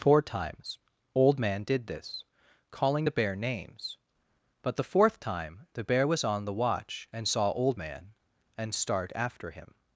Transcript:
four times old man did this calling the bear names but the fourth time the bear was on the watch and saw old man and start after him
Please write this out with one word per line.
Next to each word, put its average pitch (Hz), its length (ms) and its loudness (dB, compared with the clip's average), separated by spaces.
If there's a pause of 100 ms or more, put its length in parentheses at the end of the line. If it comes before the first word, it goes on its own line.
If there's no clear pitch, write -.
four 147 220 8
times - 560 -8 (340)
old 131 260 6
man 104 240 -2
did 131 220 -2
this - 380 -10 (480)
calling 147 340 0
the 151 80 2
bear 101 240 0
names - 600 -8 (640)
but - 160 -2
the 139 60 -2
fourth 208 360 4
time 87 540 -6
the 120 100 -6
bear 131 240 2
was 160 160 0
on 104 220 -2
the 101 80 -4
watch - 580 -2
and 113 160 -6
saw 104 240 2
old 127 280 2
man 80 360 -10 (460)
and 110 160 -4
start 92 400 -2
after 117 340 -4
him - 240 -16 (220)